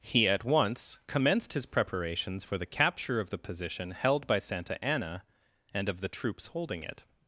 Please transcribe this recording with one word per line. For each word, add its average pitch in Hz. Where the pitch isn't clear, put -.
He 113
at 95
once 123
commenced 147
his 139
preparations 92
for -
the 87
capture 143
of 98
the -
position 90
held 135
by 107
Santa -
Anna 95
and 101
of 90
the 95
troops -
holding 120
it. -